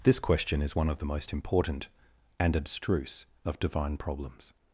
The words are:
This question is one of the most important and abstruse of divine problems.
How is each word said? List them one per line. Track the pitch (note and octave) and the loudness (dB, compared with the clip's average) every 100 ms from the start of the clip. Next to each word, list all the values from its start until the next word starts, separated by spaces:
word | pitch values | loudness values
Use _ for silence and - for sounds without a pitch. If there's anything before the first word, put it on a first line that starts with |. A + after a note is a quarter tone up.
This | B2+ C3 | 6 4
question | - D#2+ - D2 | 4 2 2 0
is | D2 | 0
one | E2 D#2 | 2 0
of | C#2+ | 0
the | |
most | D2 D2 - | -4 -4 -4
important | D2 - F#2 E2 C#2 - _ _ _ _ _ | -6 0 0 2 -4 -10 _ _ _ _ _
and | E2+ E2 | 2 2
abstruse | D2+ - - E2+ C2 - - _ | -2 -4 0 0 -2 -10 -12 _
of | - - | -6 -2
divine | D#2+ D#2 D2 D2 | -2 -2 -2 -4
problems. | - C#2+ C#2 - - _ _ | -6 -6 -8 -12 -18 _ _